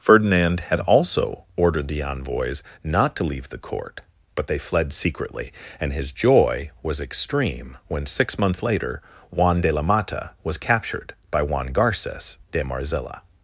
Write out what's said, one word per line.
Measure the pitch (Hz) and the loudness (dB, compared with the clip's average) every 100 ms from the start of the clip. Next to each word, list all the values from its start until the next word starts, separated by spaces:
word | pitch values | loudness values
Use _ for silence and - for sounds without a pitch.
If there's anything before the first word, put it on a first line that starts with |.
Ferdinand | - 110 104 92 85 87 | 2 2 2 2 2 0
had | - - | -2 -4
also | - 117 175 - 53 - - | 4 4 4 0 -2 -6 -10
ordered | - 87 76 71 | 0 2 2 -4
the | 73 | -4
envoys | 69 67 65 62 64 69 - - | -4 -6 -6 -4 -4 -4 -8 -10
not | 78 85 139 - | -2 2 0 0
to | |
leave | 82 69 65 | -2 -4 -8
the | - | -14
court, | - - 50 - _ _ _ | -8 -8 -8 -16 _ _ _
but | - 73 | -6 -2
they | 76 | -4
fled | - 85 76 | 0 0 2
secretly | - 82 - - - 64 - - - | 2 0 -2 -8 -6 -10 -12 -18 -6
and | 71 | -4
his | 69 65 | -2 -4
joy | - 117 135 64 62 76 - | 2 6 8 6 0 -6 -8
was | 80 73 | -4 -4
extreme | 69 - - 143 113 60 62 - - | -2 -2 0 0 0 -4 -12 -16 -6
when, | 78 71 | -2 2
six | - 131 - | 2 2 2
months | 101 90 | 0 2
later, | 120 101 64 64 - - - | 0 0 -2 -8 -12 -20 -6
Juan | 82 90 87 | 2 4 4
de | 80 | 2
la | 76 | 2
Mata | 78 107 101 78 - - | 2 2 0 -6 -8 -8
was | 80 78 | -4 -4
captured | - 113 - - - - _ | 0 0 0 -8 -10 -18 _
by | 76 | 0
Juan | 73 71 65 | 0 -2 0
Garces | 67 117 104 - - - - - | 2 2 2 -4 -4 -6 -6 -6
de | 82 | -4
Marzilla. | 69 64 69 80 60 - _ _ | -2 -2 -2 -2 -4 -12 _ _